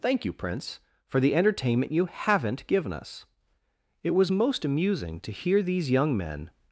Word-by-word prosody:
Thank 255 0 0
you, - - -3
prince, - - -7 0.3
for 135 - +1
the 140 +2 +3
entertainment 135 - +2
you 170 +4 +2
haven't 190 -6 -1
given 195 -4 0
us! - - -12 0.8
It - - 0
was 190 0 +4
most 225 - +1
amusing 145 - -1
to 110 - -9
hear 195 - +1
these 180 -6 -2
young 135 +1 +3
men... 80 -3 -6
165 Hz, 170 wpm, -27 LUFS, 130-195 Hz, 0.8 s, was